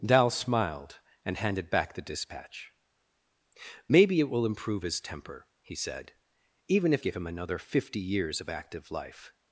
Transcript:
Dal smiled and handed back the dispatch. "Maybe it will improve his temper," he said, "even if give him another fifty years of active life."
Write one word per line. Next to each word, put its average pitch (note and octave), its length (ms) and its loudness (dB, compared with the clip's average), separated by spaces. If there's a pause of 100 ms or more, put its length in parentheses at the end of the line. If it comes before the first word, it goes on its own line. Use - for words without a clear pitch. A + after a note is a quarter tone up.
Dal B2 260 8
smiled F#2 680 -2 (240)
and F#2 120 -2
handed F#2+ 340 -2
back E2 240 0
the F2+ 80 -8
dispatch. - 720 -12 (1160)
"Maybe F#3 320 6
it C#3+ 100 2
will A#2+ 160 0
improve G#2+ 360 -2
his E2+ 180 -4
temper," - 480 -12 (140)
he - 120 -14
said, C2+ 400 -10 (540)
"even F3 260 4
if C3 100 -2
give F#2 160 -2
him F2 120 -6
another F2 320 -4
fifty - 420 -4
years F#2 400 -2
of E2 80 -10
active E2 420 -10
life." D2 420 -10 (200)